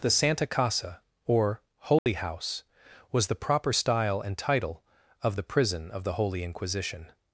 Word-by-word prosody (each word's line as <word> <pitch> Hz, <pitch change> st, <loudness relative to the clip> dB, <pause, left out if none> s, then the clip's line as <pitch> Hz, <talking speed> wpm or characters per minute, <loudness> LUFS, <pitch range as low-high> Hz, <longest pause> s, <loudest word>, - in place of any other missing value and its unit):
The 125 Hz, -, +2 dB
"Santa 150 Hz, +5 st, +5 dB
Casa," 105 Hz, -10 st, 0 dB, 0.2 s
or 110 Hz, -2 st, +2 dB, 0.3 s
Holy 145 Hz, -6 st, +5 dB
House, 90 Hz, -, -5 dB, 0.5 s
was 120 Hz, -6 st, +3 dB
the -, -, -1 dB
proper 145 Hz, -2 st, +1 dB
style 110 Hz, -5 st, +2 dB
and 100 Hz, -1 st, -6 dB
title 125 Hz, -, 0 dB, 0.4 s
of 105 Hz, -3 st, 0 dB
the 100 Hz, -, -3 dB
prison 90 Hz, -, +1 dB
of 95 Hz, 0 st, -8 dB
the 100 Hz, -2 st, -3 dB
Holy 95 Hz, -3 st, -1 dB
Inquisition. 90 Hz, -1 st, -5 dB
105 Hz, 155 wpm, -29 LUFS, 90-125 Hz, 0.5 s, Santa